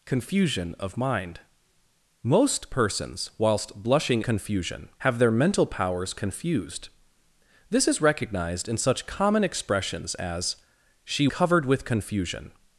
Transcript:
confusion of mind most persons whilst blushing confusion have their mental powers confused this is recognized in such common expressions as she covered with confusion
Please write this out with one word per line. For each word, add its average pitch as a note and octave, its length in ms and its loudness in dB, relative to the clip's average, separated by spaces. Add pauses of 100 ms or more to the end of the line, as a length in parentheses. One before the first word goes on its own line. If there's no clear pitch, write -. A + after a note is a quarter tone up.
confusion C3 720 0
of F#2+ 180 -6
mind G#2+ 440 -4 (800)
most G3+ 480 2
persons F#2+ 680 -2
whilst G#2+ 440 0
blushing A#2+ 400 2
confusion G2+ 760 -2
have A#2+ 200 0
their A#2+ 120 6
mental D#3 360 4
powers F#2 460 -2
confused - 760 -4 (840)
this C4 180 4
is C#4+ 120 0
recognized G#2 680 0
in A2+ 80 -2
such - 300 0
common G#3 360 2
expressions F#2+ 720 -2
as F2 420 -4 (460)
she - 240 0
covered E3+ 400 2
with C3 180 2
confusion F#2+ 680 -4 (260)